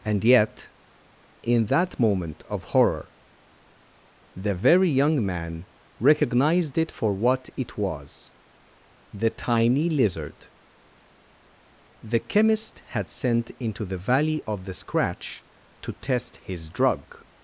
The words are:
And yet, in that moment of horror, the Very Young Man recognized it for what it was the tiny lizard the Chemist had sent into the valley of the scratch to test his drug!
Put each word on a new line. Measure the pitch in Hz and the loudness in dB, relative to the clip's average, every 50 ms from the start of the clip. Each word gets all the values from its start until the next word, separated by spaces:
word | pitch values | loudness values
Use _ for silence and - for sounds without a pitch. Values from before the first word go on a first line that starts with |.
| - | -2
And | 110 104 98 98 | 0 -2 2 4
yet, | 117 127 117 107 - - - - - _ _ _ _ _ _ _ _ _ _ _ _ _ _ | 6 6 6 4 2 -4 -18 -18 -18 _ _ _ _ _ _ _ _ _ _ _ _ _ _
in | - 117 120 117 110 | -2 2 2 2 2
that | 101 131 160 185 185 - - | 2 2 0 0 -2 0 2
moment | 120 110 101 92 87 80 76 - - - | 2 2 2 0 -2 -4 -8 -10 -8 -8
of | 107 95 - | -8 -8 -6
horror, | - - 131 123 101 82 76 - - - _ - _ - _ _ _ - _ _ _ _ _ _ _ _ _ _ _ _ _ - _ - | 0 2 4 4 4 2 -2 -8 -14 -20 _ -20 _ -20 _ _ _ -20 _ _ _ _ _ _ _ _ _ _ _ _ _ -20 _ -14
the | 95 95 104 95 | -6 -4 -4 -2
Very | 87 101 131 165 185 190 175 | 2 4 4 4 4 4 2
Young | 139 131 139 151 160 143 104 | 2 2 2 2 2 0 0
Man | 95 90 85 82 82 82 82 90 - _ _ _ _ _ - | 0 -2 -2 -4 -6 -6 -8 -10 -14 _ _ _ _ _ 0
recognized | 107 139 - - 147 120 120 123 135 151 170 180 170 147 - | 2 2 4 4 2 0 2 2 2 4 2 0 0 0 -2
it | 165 160 - | -2 -4 -4
for | - - 123 107 | -4 -2 -2 -2
what | 101 95 107 123 131 127 - - - | 0 2 2 0 0 0 -4 -12 -6
it | - 123 - - | -6 -6 -6 -4
was | - 101 92 80 71 71 71 - - - - _ _ _ _ _ _ _ _ _ _ _ _ _ _ _ _ | -4 -4 -4 -4 -6 -10 -14 -12 -12 -12 -12 _ _ _ _ _ _ _ _ _ _ _ _ _ _ _ _
the | - 98 113 110 | -8 -2 -2 -2
tiny | - - - - 120 113 113 117 127 143 160 170 | -2 -2 -2 0 2 2 4 2 2 2 0 0
lizard | 160 143 120 98 - 82 76 73 - - - - _ _ _ _ _ _ _ _ _ _ _ _ _ _ _ _ _ _ _ _ _ _ _ _ - _ _ _ _ _ - | 2 2 2 2 2 -2 -6 -8 -10 -16 -20 -20 _ _ _ _ _ _ _ _ _ _ _ _ _ _ _ _ _ _ _ _ _ _ _ _ -20 _ _ _ _ _ -6
the | 107 113 117 | -2 -2 -2
Chemist | - - - 202 220 220 220 214 - - - - - - | -2 2 2 2 4 4 2 2 0 -4 -4 -8 -20 -4
had | - 117 95 - | -4 -4 -2 -2
sent | - - - 127 117 117 113 - - _ | -4 0 2 2 2 2 0 -2 -8 _
into | 123 113 104 - | -4 -4 -4 -4
the | 107 90 95 | -4 -4 -4
valley | 87 95 - 127 139 156 156 156 151 - | -4 0 0 0 2 2 0 -2 -4 -4
of | - 107 95 92 | -4 -6 -6 -6
the | 95 90 | -2 -2
scratch | - - - - 165 135 92 90 - - - - - _ _ _ _ _ _ _ _ | -2 -2 0 -2 0 0 0 -2 -6 -10 -12 -12 -14 _ _ _ _ _ _ _ _
to | - - | -10 -10
test | 95 _ - - 131 123 - - - | -8 _ -4 -2 -2 0 -2 -4 -8
his | - - - 92 82 82 80 | -10 -8 -6 -6 -6 -6 -8
drug! | - - 131 127 92 71 - - - - - _ _ _ | -2 0 0 0 0 -2 -8 -18 -20 -20 -20 _ _ _